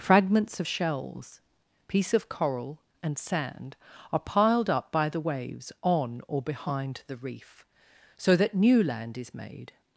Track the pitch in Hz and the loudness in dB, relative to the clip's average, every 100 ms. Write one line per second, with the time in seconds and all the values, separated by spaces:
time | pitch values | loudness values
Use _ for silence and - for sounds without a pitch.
0 | - 196 190 214 214 - 165 - 170 139 | 8 6 6 0 0 -6 -6 -2 -2 -2
1 | 131 - - - _ _ _ _ - 202 | -8 -12 -16 -20 _ _ _ _ -2 -2
2 | 190 220 - - 151 127 123 151 _ _ | 2 0 0 -2 -2 -2 -6 -12 _ _
3 | 160 143 - 170 131 - 131 - - - | -6 -6 -4 -4 -4 -8 -16 -16 -20 -20
4 | - - - 202 220 240 196 135 - 160 | -4 -4 0 2 4 2 0 -2 0 -2
5 | 151 160 156 139 123 123 - - 180 170 | 0 -2 -4 -4 -6 -10 -14 -4 0 0
6 | 123 117 - 143 131 135 - 139 135 127 | 0 -8 -6 -4 -4 -6 -4 -4 -6 -10
7 | - 127 127 117 - - _ _ _ _ | -12 -10 -10 -12 -16 -20 _ _ _ _
8 | _ _ - 175 208 190 220 247 170 113 | _ _ 4 4 4 4 6 6 4 -2
9 | 113 113 120 - 107 - 113 _ _ | -8 -10 -10 -12 -12 -14 -16 _ _